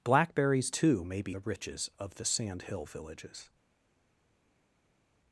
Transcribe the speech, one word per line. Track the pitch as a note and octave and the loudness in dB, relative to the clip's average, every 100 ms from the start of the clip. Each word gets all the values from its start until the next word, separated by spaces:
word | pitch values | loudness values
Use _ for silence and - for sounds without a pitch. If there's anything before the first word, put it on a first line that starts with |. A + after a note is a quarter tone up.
Blackberries | - C3+ - - C#3 C3+ B2 | 6 4 6 2 4 4 2
too | - D#3+ G#2+ | 4 4 4
may | F2 F#2+ | 0 -4
be | G2 | -4
the | F#2 | -6
riches | G#2 G2 - D2 - _ | -4 -6 -6 -8 -10 _
of | G2+ | -12
the | - | -6
sand | - - A2 F2+ | -2 -2 -2 -6
hill | - G2 | -8 -8
villages. | D2+ - D#2 D#2+ - - - _ _ _ _ _ _ _ _ _ _ _ _ _ _ _ _ _ _ | -8 -10 -12 -14 -14 -16 -20 _ _ _ _ _ _ _ _ _ _ _ _ _ _ _ _ _ _